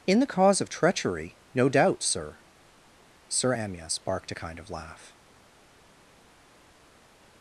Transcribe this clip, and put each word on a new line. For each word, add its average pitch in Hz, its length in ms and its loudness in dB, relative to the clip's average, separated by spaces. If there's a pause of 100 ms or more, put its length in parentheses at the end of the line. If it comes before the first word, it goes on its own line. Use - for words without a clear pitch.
In 190 140 4
the 277 80 2
cause 190 320 4
of 110 80 -2
treachery, 90 680 -2 (160)
no 127 160 4
doubt, 139 340 2
sir." 76 360 -4 (880)
Sir - 240 0
Amyas 98 480 -6
barked - 320 -6
a - 40 -8
kind 82 260 -12
of 80 100 -18
laugh. 80 480 -14 (2250)